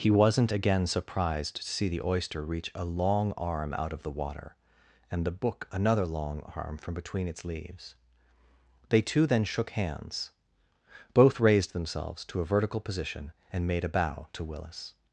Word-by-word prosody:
He 110 - +4
wasn't 110 +3 +6
again 100 -3 +2
surprised 85 -4 -1
to - - -11
see 100 -3 -1
the 85 - -3
oyster 90 -4 -1
reach 85 +1 -5
a 90 -2 -5
long 100 +4 +1
arm 75 -4 -3
out 80 +1 -3
of 80 - -9
the 75 -3 -6
water 70 0 -7 0.6
and 85 -1 -2
the 90 - -1
book 105 +3 -3
another 100 0 +3
long 75 -2 -5
arm 75 +1 -7
from 85 +3 -8
between 90 +2 -4
its 85 +1 -8
leaves. 85 -5 -10 0.9
They 110 -1 +7
two 155 +7 +4
then 120 -6 +4
shook 115 +3 -2
hands. 90 -9 -4 0.8
Both 125 0 +9
raised 105 -3 +6
themselves 85 -2 -5
to - - -5
a 85 - 0
vertical 105 +5 +1
position 90 - -6 0.2
and 90 -2 -1
made 90 0 0
a 90 - -1
bow 80 -2 -1
to 85 - -6
Willis. 80 +1 -10
90 Hz, 175 wpm, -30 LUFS, 80-105 Hz, 0.9 s, Both